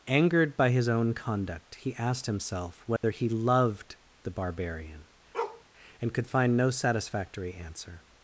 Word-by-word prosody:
Angered 160 Hz, +2 st, +5 dB
by 130 Hz, -2 st, +6 dB
his 125 Hz, -1 st, +3 dB
own 115 Hz, 0 st, +3 dB
conduct, 95 Hz, -8 st, -5 dB
he 130 Hz, -2 st, -6 dB
asked 125 Hz, +2 st, -2 dB
himself 90 Hz, -6 st, -4 dB
whether 115 Hz, -1 st, +1 dB
he 115 Hz, +2 st, -2 dB
loved 115 Hz, -1 st, +2 dB, 0.3 s
the -, -, -6 dB
barbarian, 85 Hz, -4 st, -7 dB, 0.9 s
and 115 Hz, -1 st, -2 dB
could 125 Hz, -1 st, -2 dB
find 125 Hz, -2 st, +4 dB
no 125 Hz, +2 st, +5 dB
satisfactory 105 Hz, -7 st, -1 dB
answer. 85 Hz, -1 st, -12 dB
115 Hz, 140 wpm, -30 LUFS, 90-125 Hz, 0.9 s, by